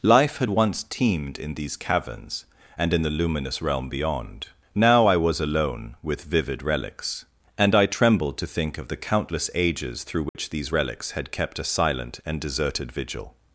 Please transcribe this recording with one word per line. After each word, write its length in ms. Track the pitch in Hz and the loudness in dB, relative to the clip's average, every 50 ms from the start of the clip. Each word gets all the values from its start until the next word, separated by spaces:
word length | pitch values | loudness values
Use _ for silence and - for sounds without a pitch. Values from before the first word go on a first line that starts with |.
| - | 6
Life 340 | 104 113 127 147 147 - | 8 8 8 6 4 0
had 120 | - 135 | -2 -2
once 380 | 107 101 101 110 107 92 - - | 0 4 2 2 2 0 -4 -8
teemed 520 | _ - - 131 117 92 78 71 69 65 | _ -2 0 2 2 2 0 -2 -6 -8
in 180 | - - 76 73 | -8 -8 -6 -6
these 200 | - 76 71 - | -4 -6 -6 -8
caverns 720 | - - - 90 90 - - 57 53 50 - - - - _ _ _ _ _ - | -10 -2 0 0 0 0 -4 -12 -12 -12 -12 -12 -14 -14 _ _ _ _ _ -6
and 160 | - 85 85 87 | -4 0 0 2
in 80 | 82 | 2
the 80 | 80 78 | 2 0
luminous 520 | 76 78 85 85 80 73 67 65 67 - | 0 0 0 0 0 -2 -4 -4 -6 -4
realm 280 | 82 78 69 67 65 64 | -2 -2 -2 -2 -4 -6
beyond; 580 | 64 67 73 80 73 64 55 50 53 53 - - _ _ _ _ _ | -4 -2 -2 -2 -2 -4 -6 -10 -14 -16 -16 -18 _ _ _ _ _
now 340 | 101 113 117 120 120 113 | 4 6 6 6 6 6
I 100 | 101 92 | 6 6
was 240 | 87 82 82 80 - | 4 4 2 2 2
alone 560 | 80 76 76 78 78 69 62 57 55 57 60 _ - | 0 0 2 2 0 0 -2 -6 -10 -14 -14 _ -4
with 180 | 76 73 - | -4 -4 -4
vivid 400 | - 76 80 82 71 67 67 62 | -4 0 0 0 0 0 -6 -4
relics, 600 | 67 76 78 67 53 52 - - - - - - - _ _ _ _ _ _ - | -2 -2 0 0 -2 -6 -10 -10 -10 -10 -10 -10 -14 _ _ _ _ _ _ 2
and 160 | 101 101 101 | 4 6 6
I 120 | 104 101 | 6 4
trembled 520 | 98 - - 123 117 110 87 78 71 69 - | 4 2 2 4 4 4 4 2 -2 -2 -4
to 80 | 87 | -8
think 320 | - - 87 80 78 71 - | -4 -4 -2 -2 -2 -4 -8
of 80 | 69 | -8
the 100 | - 71 | -8 -8
countless 540 | - - - 107 107 - - 82 73 - - - | -8 -4 -2 0 0 2 2 2 2 2 -2 0
ages 480 | 85 90 87 78 - 73 62 58 - - | 2 2 2 2 0 -6 -6 -8 -8 -12
through 180 | - - 85 | -4 -2 -2
which 280 | 76 - _ - - - | -2 -2 _ -8 -8 -6
these 200 | - 76 71 | -4 -6 -4
relics 440 | 69 78 78 71 64 58 - - - | 0 0 0 0 0 -4 -8 -12 -8
had 200 | - 80 71 - | -6 -6 -8 -6
kept 280 | - - 82 - - - | -4 -4 -4 -4 -4 -8
a 100 | 71 - | -6 -4
silent 500 | - - 85 78 69 64 60 60 - - _ | 0 0 2 2 0 -2 -6 -10 -12 -12 _
and 160 | 78 78 76 | -6 -4 -4
deserted 500 | 71 76 69 73 76 69 - - 71 62 | -4 -4 -2 -2 -2 -2 -2 -4 -8 -6
vigil. 440 | - 73 65 - - 64 50 - _ _ _ _ | -6 -8 -8 -6 -8 -10 -10 -12 _ _ _ _